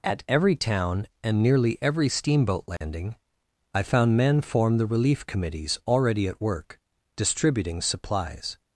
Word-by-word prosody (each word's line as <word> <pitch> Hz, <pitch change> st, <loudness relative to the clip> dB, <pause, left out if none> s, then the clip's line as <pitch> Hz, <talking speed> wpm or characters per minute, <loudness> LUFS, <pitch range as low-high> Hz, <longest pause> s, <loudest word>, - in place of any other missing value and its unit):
"At -, -, -3 dB
every 175 Hz, +8 st, +4 dB
town, 95 Hz, -, -2 dB, 0.2 s
and 110 Hz, -1 st, +1 dB
nearly 120 Hz, -2 st, +3 dB
every 145 Hz, -1 st, +1 dB
steamboat 135 Hz, -, +1 dB
landing, 85 Hz, +4 st, -8 dB, 0.5 s
I 95 Hz, -, 0 dB
found 115 Hz, -1 st, +3 dB
men 140 Hz, +4 st, +4 dB
form 115 Hz, -3 st, +1 dB
the 115 Hz, -, +1 dB
relief 120 Hz, +5 st, +1 dB
committees 80 Hz, -5 st, -4 dB
already 115 Hz, -5 st, +2 dB
at 95 Hz, -, -8 dB
work, 105 Hz, -7 st, -5 dB, 0.4 s
distributing 100 Hz, -, 0 dB
supplies. -, -, -3 dB
115 Hz, 135 wpm, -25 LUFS, 95-130 Hz, 0.5 s, every